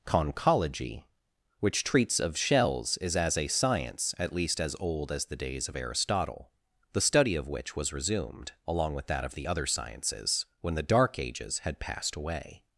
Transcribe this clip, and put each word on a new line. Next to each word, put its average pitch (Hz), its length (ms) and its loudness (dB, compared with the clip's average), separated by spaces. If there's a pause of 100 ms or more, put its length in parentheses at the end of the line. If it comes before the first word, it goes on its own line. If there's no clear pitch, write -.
Conchology, 87 960 2 (560)
which - 240 2
treats - 360 4
of 80 180 0
shells, 69 600 2
is 87 180 -2
as 82 220 2
a 76 100 0
science 85 680 0
at 90 160 -2
least 87 260 0
as 78 200 -2
old 76 320 -2
as 73 140 -2
the 76 100 -8
days 65 340 -4
of - 60 -12
Aristotle, 69 760 -2 (420)
the 98 80 2
study 131 340 6
of 69 120 0
which 71 280 -6
was 73 180 -2
resumed, 71 600 -2 (140)
along 80 280 0
with 69 120 -6
that 67 180 -2
of 67 100 -8
the 73 120 -6
other 80 220 -2
sciences, - 760 -4 (160)
when 85 140 -2
the 78 80 0
dark 113 360 6
ages 60 400 -6
had - 220 -4
passed - 340 -6
away. 76 480 -8 (140)